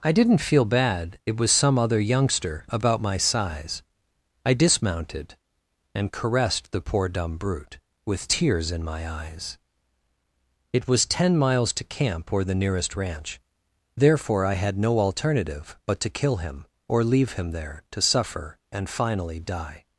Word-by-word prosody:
I 155 - +3
didn't 225 -3 +5
feel 145 -4 +5
bad; 105 -7 0
it 110 0 -2
was 115 -2 +3
some 140 -2 +6
other 115 -2 +2
youngster 120 -8 0
about 115 -1 +1
my 100 -2 -2
size. 85 -8 -1 0.6
I 130 -1 +3
dismounted 110 - +1 0.6
and 100 0 -3
caressed 125 0 -1
the - - -3
poor 95 -3 -1
dumb 85 -3 -5
brute, 85 -5 -7 0.3
with - - -5
tears 80 +1 +2
in 85 -1 -5
my 80 0 -7
eyes. 80 +2 -9 1.1
It 125 +1 -1
was 125 -3 +5
ten 180 0 +2
miles 130 - +2
to - - -4
camp 85 +5 -4
or 95 -2 0
the 95 0 -2
nearest 95 -1 -1
ranch, 85 -6 -7 0.6
therefore 135 -9 +4
I 100 - 0
had 100 +1 -2
no 115 +2 +2
alternative 95 - -2
but - - -2
to - - -2
kill 140 -5 -1
him 80 -5 -10 0.2
or 115 0 +2
leave 130 +1 +2
him 85 -4 -6
there 80 -2 -10
to - - -9
suffer - - +1
and 100 -1 -6
finally 95 -9 -4
die. 85 -3 -9
100 Hz, 160 wpm, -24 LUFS, 85-125 Hz, 1.1 s, some